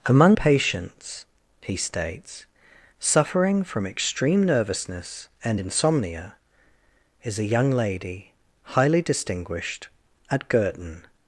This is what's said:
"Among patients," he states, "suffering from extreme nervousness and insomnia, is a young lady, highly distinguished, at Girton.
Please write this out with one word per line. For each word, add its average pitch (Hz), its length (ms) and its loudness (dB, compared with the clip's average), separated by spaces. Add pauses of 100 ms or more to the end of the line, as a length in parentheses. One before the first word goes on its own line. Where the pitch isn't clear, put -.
"Among 160 300 8
patients," - 920 0 (360)
he 98 140 -6
states, - 680 -8 (540)
"suffering 185 640 2
from 101 240 -4
extreme 160 560 0
nervousness 101 840 -2 (140)
and 107 180 0
insomnia, 95 760 -2 (880)
is 107 160 -6
a 110 60 -2
young 117 260 2
lady, 98 640 -4 (300)
highly 156 400 2
distinguished, - 880 -6 (420)
at 135 180 -4
Girton. 87 540 0 (240)